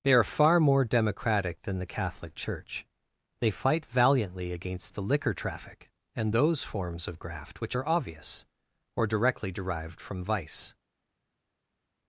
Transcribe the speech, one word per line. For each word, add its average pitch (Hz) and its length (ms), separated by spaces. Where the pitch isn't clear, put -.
They 139 100
are 120 100
far 160 360
more 139 240
democratic 107 760
than 95 160
the 92 160
Catholic 87 400
Church; - 540
they 113 120
fight 151 340
valiantly 110 640
against 90 440
the 101 60
liquor 113 340
traffic - 560
and 110 180
those 143 320
forms 87 420
of 87 140
graft 78 420
which 113 160
are 131 140
obvious, 127 560
or 117 120
directly 107 460
derived 85 500
from 92 200
vice. 92 520